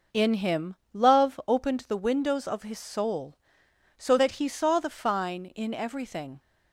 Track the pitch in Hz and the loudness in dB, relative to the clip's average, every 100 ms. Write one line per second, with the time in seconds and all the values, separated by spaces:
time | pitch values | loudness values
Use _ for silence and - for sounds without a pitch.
0 | _ 214 220 220 190 160 170 - _ 202 | _ 0 2 2 0 -2 -4 -12 _ 4
1 | 240 269 277 - - 254 277 254 - 208 | 6 8 4 0 0 0 0 -4 -4 -2
2 | 208 269 285 277 - 208 214 220 - - | 0 0 0 -2 -4 -8 -8 -14 -8 -4
3 | 220 175 139 _ _ _ _ _ _ _ | -2 -2 -8 _ _ _ _ _ _ _
4 | - 254 269 - 285 - 311 339 311 - | 2 4 4 0 -6 0 2 2 -2 -4
5 | 233 196 180 180 185 - 220 - 226 277 | -2 -2 -4 -6 -10 -8 -6 -4 -6 -8
6 | 247 170 143 135 _ _ _ | -8 -10 -10 -14 _ _ _